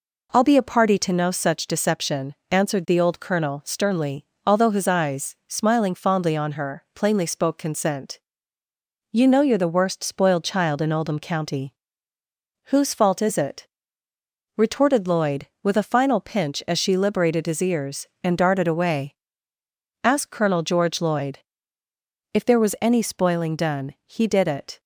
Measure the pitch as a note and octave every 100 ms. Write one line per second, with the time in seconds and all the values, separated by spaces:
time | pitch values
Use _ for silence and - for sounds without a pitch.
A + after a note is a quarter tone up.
0 | _ _ _ A#3 C4 C#4 A#3+ A#3+ A3+ G3
1 | - F3+ F3 F3+ F3 D#3 - D#3+ - D#3+
2 | - C#3+ C3+ - _ F#3 G3 G3+ E3+ F3
3 | F3 E3 - F3+ D3 C#3+ - - G3+ F3+
4 | D3 C#3 _ _ - G#3 A#3 G3+ F#3 F3+
5 | D3+ C#3 - - _ - G#3+ A#3 G3+ F3+
6 | G3 F#3+ E3+ D#3 D3+ D3+ C#3 D3 _ -
7 | G#3 G#3+ E3+ - E3 - D#3+ D3+ E3 C#3+
8 | C3+ - _ _ _ _ _ _ _ _
9 | _ A3 C4 C4 D4 G#3 E3+ F3 F#3+ -
10 | - - F#3+ F3 - G3 E3+ D3 D#3 D#3
11 | D#3+ D3+ - E3 D3+ C#3 C3+ _ _ _
12 | _ _ _ _ _ _ _ C#4 C#4 -
13 | G3+ F#3 G#3+ F#3+ C#3 - _ _ _ _
14 | _ _ _ _ _ - A3 - C#4 C4
15 | F3+ E3+ D3+ C#3 - _ G3 G#3 G3 A#3+
16 | C4+ G#3+ - G#3+ D3+ - - E3+ - F#3
17 | G3 G3 E3+ D#3+ E3 D#3 F#3 E3 C#3 C#3+
18 | - _ F3+ F3 F3+ F#3+ E3+ D#3+ F3 D3
19 | C#3+ _ _ _ _ _ _ _ _ _
20 | A3+ C#4+ - - G#3 F3 D#3+ F3 E3+ -
21 | E3 D3 C#3 C3+ _ _ _ _ _ _
22 | _ _ _ G#3+ - A#3+ G#3+ - A3 A#3+
23 | G#3+ - F3+ E3+ E3 D#3 E3 C#3+ C3+ -
24 | _ - A3 G3 E3+ C#3+ - -